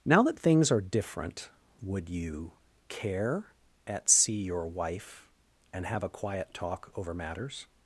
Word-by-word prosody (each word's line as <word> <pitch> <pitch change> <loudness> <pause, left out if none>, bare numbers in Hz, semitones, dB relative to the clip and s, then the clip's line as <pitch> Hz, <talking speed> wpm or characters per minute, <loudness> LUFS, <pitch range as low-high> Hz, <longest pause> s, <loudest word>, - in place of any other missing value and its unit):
Now - - +8
that 325 - 0
things 160 -3 +6
are 115 -4 +4
different 95 -1 -5 0.3
would 95 -3 -6
you 85 -1 -8 0.3
care 110 - -3 0.4
at - - -5
see 110 -2 +9
your 90 -3 -4
wife, 85 +1 -8 0.4
and 95 -1 -8
have 105 +2 -4
a 95 - -3
quiet 100 -3 -7
talk - - -8
over 85 -4 -7
matters?" 85 +11 -9
95 Hz, 145 wpm, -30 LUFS, 85-110 Hz, 0.4 s, see